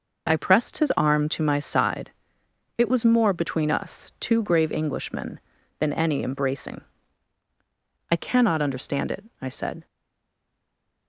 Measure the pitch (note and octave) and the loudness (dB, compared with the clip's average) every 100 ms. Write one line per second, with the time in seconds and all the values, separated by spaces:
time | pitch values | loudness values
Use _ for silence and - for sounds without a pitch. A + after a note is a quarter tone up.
0 | _ _ - D#3+ - F#3 - - C#4+ - | _ _ -2 -2 4 4 4 -2 0 2
1 | D3+ D3+ D3+ - D3+ C#3+ - C3 G#2+ - | 4 2 0 0 0 0 0 0 0 -4
2 | - _ _ _ _ _ _ - A#3+ B3 | -10 _ _ _ _ _ _ -2 0 2
3 | A3+ A#3 A3 F3 E3+ - D3+ - - - | 4 4 2 0 -2 -2 0 0 -4 -12
4 | - _ - A3+ G3+ E3+ D#3+ D#3 D#3 C3+ | -14 _ 0 0 4 2 2 0 -2 -4
5 | - - - - _ _ _ _ D3+ - | -6 -6 -8 -10 _ _ _ _ -2 0
6 | E3 C#3 B2 C3+ C3+ C3+ - - _ _ | 0 0 -4 -2 -2 -2 -8 -12 _ _
7 | _ _ _ _ _ _ _ _ _ _ | _ _ _ _ _ _ _ _ _ _
8 | _ E3+ - B3+ A#3 D#3+ C#3+ C3+ - C#3 | _ -2 2 2 4 2 0 -2 -4 -4
9 | C3+ - - _ C3 - - - - _ | -4 -6 -10 _ -8 -4 -6 -6 -14 _
10 | _ _ _ _ _ _ _ _ _ _ | _ _ _ _ _ _ _ _ _ _